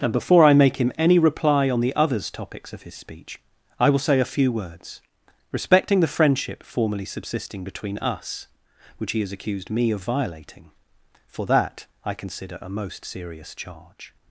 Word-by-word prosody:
And 120 - 0
before 175 +7 +6
I 150 -1 +9
make 140 -2 +6
him 125 -1 +1
any 170 +3 +5
reply 150 -3 +3
on 125 -2 0
the 125 +3 -1
others 135 - 0
topics - - -12
of - - -12
his - - -15
speech, - - -14 0.4
I 145 - +5
will 140 - +2
say 140 -1 +2
a 130 - +2
few 135 -1 0
words; 90 -8 -9 0.5
respecting 190 +1 +3
the 165 - +4
friendship 140 -3 +1
formerly 105 -4 -3
subsisting 95 0 -8
between 100 +2 -8
us, - - -5 0.5
which - - -4
he 110 - -2
has 100 -3 -4
accused 100 -1 -7
me 115 +1 0
of 100 -3 -5
violating, 95 - -6 0.6
for - - -7
that - - 0 0.2
I - - -5
consider 95 -1 -10
a 95 - -12
most 100 -1 -8
serious 85 -4 -11
charge. - - -14
120 Hz, 175 wpm, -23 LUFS, 100-145 Hz, 0.6 s, I